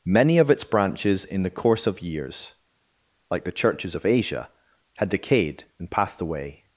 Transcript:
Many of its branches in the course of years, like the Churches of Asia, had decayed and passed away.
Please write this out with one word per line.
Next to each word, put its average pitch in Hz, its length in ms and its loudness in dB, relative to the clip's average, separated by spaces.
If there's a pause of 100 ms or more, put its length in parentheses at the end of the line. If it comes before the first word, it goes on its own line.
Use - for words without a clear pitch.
Many 131 340 4
of 143 100 4
its - 140 2
branches 98 600 0
in 95 200 -4
the 90 80 -2
course 113 340 0
of 98 160 -2
years, 78 540 -8 (760)
like 87 140 -4
the 90 80 -6
Churches 90 420 -2
of 82 100 -8
Asia, 98 460 0 (480)
had 101 100 0
decayed 95 560 -2 (140)
and 87 120 -12
passed - 300 0
away. 73 440 -8 (120)